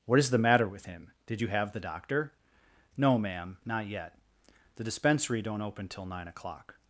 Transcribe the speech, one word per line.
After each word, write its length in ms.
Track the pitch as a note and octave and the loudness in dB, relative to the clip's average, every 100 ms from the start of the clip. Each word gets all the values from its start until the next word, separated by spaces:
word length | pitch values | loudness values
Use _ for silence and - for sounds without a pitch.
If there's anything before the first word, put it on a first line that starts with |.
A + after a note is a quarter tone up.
'What 140 | - B2+ | 6 4
is 100 | C3 | 6
the 80 | B2 | 4
matter 300 | A#2 A#2+ G#2 | 6 6 4
with 200 | G2 | -2
him? 240 | - E2+ D#2 _ - | -12 -14 -16 _ -10
Did 160 | A2 | -4
you 80 | A2+ | -2
have 240 | G#2 G#2 | 0 -2
the 80 | G2+ | -6
doctor?' 520 | F2 D#2+ - C#3 D3+ _ _ _ _ _ _ - | -8 -10 -4 -4 -4 _ _ _ _ _ _ 2
'No, 220 | C#3 B2 | 4 4
ma'am, 400 | G2+ F2+ F2 F#2 A#2 | 2 -4 -10 -12 -6
not 220 | A2+ G#2 | -4 -4
yet. 260 | G2+ E2 _ _ _ _ _ _ - | -8 -10 _ _ _ _ _ _ -8
The 80 | |
dispensary 580 | A2 - D3 D3+ - A#2 | -8 0 2 2 0 -2
don't 200 | G#2+ G#2+ | -2 -4
open 260 | G#2 G2+ F#2+ | -6 -8 -10
till 180 | - F#2 | -10 -8
nine 220 | F2+ E2+ | -8 -10
o'clock.' 480 | - F#2 D2+ - - | -10 -12 -12 -16 -20